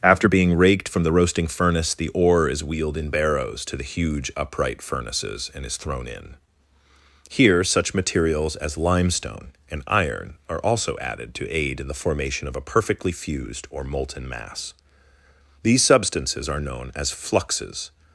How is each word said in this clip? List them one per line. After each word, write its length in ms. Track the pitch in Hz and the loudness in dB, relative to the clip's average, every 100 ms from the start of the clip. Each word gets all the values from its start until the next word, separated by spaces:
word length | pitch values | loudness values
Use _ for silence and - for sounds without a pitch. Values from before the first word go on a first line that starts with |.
After 240 | 92 95 | 6 6
being 300 | 104 95 90 | 6 6 4
raked 320 | 85 92 98 - | 6 6 6 0
from 160 | 92 | 0
the 80 | 82 | 4
roasting 380 | 87 87 - 82 | 4 4 2 -4
furnace, 440 | - 90 85 80 | 2 2 2 -2
the 160 | - 82 | -4 -4
ore 380 | 90 87 85 76 | 2 4 4 2
is 160 | 78 | -2
wheeled 340 | 76 80 76 76 | -4 -4 -2 -4
in 140 | 76 | -4
barrows 560 | 76 78 73 57 - | 0 0 0 -2 -8
to 120 | - 67 | -10 -8
the 60 | |
huge 480 | 65 - 82 73 67 - | -8 -2 -2 -2 -6 -8
upright 460 | 71 - 67 57 | -8 -4 -4 -4
furnaces 680 | - 67 58 - 50 53 - | -8 -8 -4 -6 -6 -8 -10
and 100 | - | -10
is 120 | 62 - | -10 -8
thrown 300 | 78 65 60 | -6 -6 -8
in. 280 | 50 50 - _ _ _ _ _ _ _ _ - | -12 -16 -20 _ _ _ _ _ _ _ _ -8
Here 320 | - 117 87 | 4 6 6
such 320 | 92 - - | 4 2 2
materials 600 | 98 - 92 82 76 78 - | 0 0 2 2 2 -2 -2
as 200 | 78 78 | -6 -2
limestone 760 | 85 90 90 - 62 53 - _ _ | 2 4 2 0 -6 -12 -16 _ _
and 120 | 73 - | -12 0
iron 500 | 104 76 50 50 - - | 0 0 -4 -10 -16 -8
are 100 | 82 | -2
also 380 | 101 117 - - | 0 0 0 -4
added 320 | 64 53 57 | -8 -8 -10
to 220 | - 65 80 | -8 -4 -2
aid 240 | 73 65 | -2 -4
in 60 | 67 | -6
the 80 | |
formation 520 | 67 85 73 69 - 71 | -2 -2 0 -2 -4 -6
of 80 | |
a 60 | 67 | -8
perfectly 500 | - 117 - - 95 | 0 0 2 -2 -2
fused 560 | 90 - 71 58 - - | -4 -6 -6 -6 -12 -10
or 120 | 69 | -8
molten 460 | 67 69 67 - 64 | -4 -4 -4 -8 -10
mass. 460 | 60 52 - - - _ _ _ _ _ _ _ _ | -10 -10 -12 -12 -16 _ _ _ _ _ _ _ _
These 200 | 113 123 | 2 4
substances 680 | - 131 95 - 67 - 69 | 8 6 6 -2 -4 -6 -4
are 120 | 73 | -4
known 320 | 71 62 62 | -4 -8 -10
as 180 | - 71 | -6 -6
fluxes. 800 | - - 104 - - 50 - - _ _ | -6 0 0 0 -6 -6 -10 -12 _ _